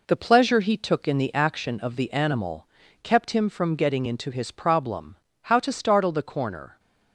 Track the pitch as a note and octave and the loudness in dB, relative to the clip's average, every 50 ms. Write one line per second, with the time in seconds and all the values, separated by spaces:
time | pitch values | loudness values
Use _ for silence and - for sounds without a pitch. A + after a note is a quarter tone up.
0 | _ - F3+ - - - A#3 B3 B3+ A#3 A#3+ A3+ F#3 G3+ A3 G#3 - - F3 D3 | _ 0 0 0 4 6 6 6 6 6 2 2 2 2 -2 -2 0 -2 -2 0
1 | - D#3 C#3+ C#3 C3+ - - C3+ D3+ D#3 - - - C3+ A#2+ A2 A#2 B2 A#2+ C3 | 0 0 0 0 0 0 0 0 0 0 -2 -4 -6 -6 -6 -4 -6 -6 -4 -4
2 | B2+ - - C#3 D3+ D#3 C#3+ A#2+ G2 F2 D#2+ D#2+ _ _ _ _ _ _ _ _ | -4 -2 -2 -2 0 0 0 -2 -4 -6 -8 -10 _ _ _ _ _ _ _ _
3 | - - A3+ A#3 - - - A3+ G#3+ G3+ - - F3+ E3 D#3+ D3+ D#3+ D3 C3+ C3 | -2 2 2 2 2 0 -2 0 -2 -2 -2 -2 -2 -2 0 0 0 0 0 0
4 | B2+ A#2+ A#2+ A#2 - C#3 B2 B2+ A#2 - - - - E3 D#3+ D#3+ C3+ A#2+ G2+ E2+ | -2 -4 -4 -6 -6 -8 -6 -6 -6 -8 -10 -4 0 0 2 2 0 -4 -8 -8
5 | D2+ D2+ G2 _ _ _ _ _ _ - A3+ B3 - - A#3+ - - A3+ G#3 G3+ | -8 -14 -20 _ _ _ _ _ _ 0 0 0 0 -2 -8 -4 0 2 2 4
6 | F#3+ F3+ D#3 D#3 C#3 - - D3+ B2+ G#2+ F2+ D2+ C2+ A#1+ - _ _ _ _ _ | 2 2 -2 -2 -6 -4 -6 -4 -4 -4 -6 -8 -14 -16 -20 _ _ _ _ _
7 | _ _ | _ _